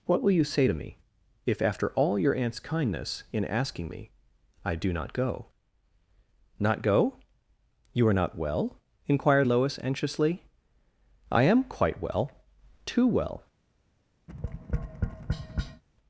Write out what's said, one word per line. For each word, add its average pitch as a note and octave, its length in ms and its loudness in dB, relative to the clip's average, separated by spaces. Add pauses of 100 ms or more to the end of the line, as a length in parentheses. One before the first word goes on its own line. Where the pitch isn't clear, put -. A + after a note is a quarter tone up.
"What F3+ 160 2
will G3+ 100 2
you F3 120 4
say C#3 240 2
to G2 80 2
me, - 240 -8 (480)
if A2+ 160 0
after G#2 280 0
all F3 280 0
your D#3 160 2
aunt's A#2+ 260 -2
kindness A#2+ 720 -4
in G#2+ 120 -2
asking G#2+ 440 -4
me, G2 240 -12 (520)
I F2+ 100 -2
do F2 200 -2
not D#2+ 180 -6
go?" B2 360 -4 (1080)
"Not G#2+ 240 0
go? A2+ 360 2 (760)
You A#2+ 160 4
are G#2 60 4
not F2+ 240 0
well?" E2 420 -4 (280)
inquired C#3 400 4
Lois B2 340 2
anxiously. D3+ 640 -2 (880)
"I A#2+ 120 6
am A#3 200 6
quite - 360 -2
well G#2+ 300 -2 (560)
too B3 220 2
well!" D#2+ 340 -2 (2750)